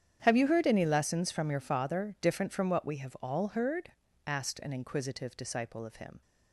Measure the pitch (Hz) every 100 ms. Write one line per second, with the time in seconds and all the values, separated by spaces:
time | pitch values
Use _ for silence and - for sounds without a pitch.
0 | _ _ 240 233 277 339 320 208 160 151
1 | 156 170 180 - 156 143 - 135 135 170
2 | 208 190 170 - 196 - 185 175 - 147
3 | 131 - 127 147 202 233 247 330 - _
4 | _ _ - 143 127 - 143 131 123 151
5 | 135 - 127 - 123 127 117 113 113 -
6 | - - _ _ _